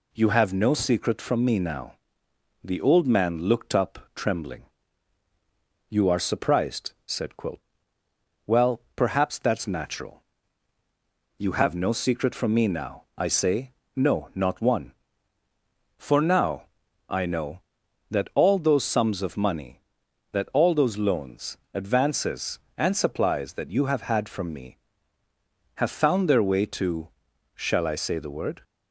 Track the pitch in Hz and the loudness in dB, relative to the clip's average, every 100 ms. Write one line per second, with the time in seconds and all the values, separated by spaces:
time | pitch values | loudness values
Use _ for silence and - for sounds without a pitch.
0 | _ - 110 110 104 95 113 147 - 117 | _ 2 4 6 4 2 2 2 0 0
1 | - 113 - 117 123 107 87 69 62 - | 0 -4 -2 0 2 2 0 -4 -8 -18
2 | _ _ _ _ _ _ 95 90 107 175 | _ _ _ _ _ _ -6 -2 4 4
3 | 143 110 87 82 90 117 - 101 92 - | 4 2 2 -2 0 0 2 0 0 -8
4 | - - - 90 73 60 - _ _ _ | -18 -4 -2 -2 -6 -12 -16 _ _ _
5 | _ _ _ _ _ _ _ _ _ 104 | _ _ _ _ _ _ _ _ _ 2
6 | 95 87 - 98 - 143 71 - - _ | 4 2 0 -2 2 2 0 -8 -14 _
7 | - - 78 - - - _ _ _ _ | -12 -8 -8 -8 -10 -10 _ _ _ _
8 | _ _ _ _ - 113 123 117 _ - | _ _ _ _ 0 2 2 0 _ -2
9 | 120 143 160 - 120 110 - 87 - - | 0 2 0 0 0 0 -2 -6 -6 -10
10 | - - _ _ _ _ _ _ _ _ | -12 -14 _ _ _ _ _ _ _ _
11 | _ _ _ _ 101 90 - 87 92 117 | _ _ _ _ -4 0 0 0 -2 0
12 | - 120 127 - 113 113 110 85 67 67 | -2 0 -2 0 0 2 2 0 -6 -12
13 | _ - 87 - 92 104 131 _ _ - | _ -6 -2 0 0 0 -4 _ _ 0
14 | 135 90 73 95 95 - 117 107 65 _ | 0 0 -4 -2 -2 2 0 0 -4 _
15 | _ _ _ _ _ _ _ _ _ _ | _ _ _ _ _ _ _ _ _ _
16 | - 143 160 180 90 67 - _ _ _ | 2 2 4 2 2 -4 -12 _ _ _
17 | _ 95 90 85 73 87 _ _ _ _ | _ -4 -2 -4 -6 -10 _ _ _ _
18 | _ 107 - - 180 196 156 147 - 131 | _ -2 0 2 4 4 2 2 2 0
19 | 110 92 92 101 101 82 64 - _ _ | 0 -2 -4 -2 -2 -2 -8 -20 _ _
20 | _ _ _ 98 98 139 175 151 127 104 | _ _ _ -4 0 2 2 4 0 0
21 | 104 85 67 57 - - _ 98 98 123 | 0 0 -4 -14 -16 -16 _ -8 0 0
22 | 143 143 87 65 - - _ - 151 196 | 2 -2 -4 -6 -10 -12 _ -4 -2 0
23 | - - 95 76 69 - 76 104 139 135 | -2 0 0 0 -4 -8 -4 -2 0 -2
24 | - 110 104 - 87 73 64 - _ _ | 0 -2 -2 -8 -8 -8 -12 -18 _ _
25 | _ _ _ _ _ _ _ - 117 - | _ _ _ _ _ _ _ -4 -4 2
26 | 151 190 175 131 98 95 104 - 92 82 | 2 2 4 4 4 2 0 -2 -2 -2
27 | 82 _ _ _ _ - - 92 82 76 | -8 _ _ _ _ -12 -2 0 0 -4
28 | - 85 73 73 104 170 _ _ _ | -4 -6 -6 -6 -8 -8 _ _ _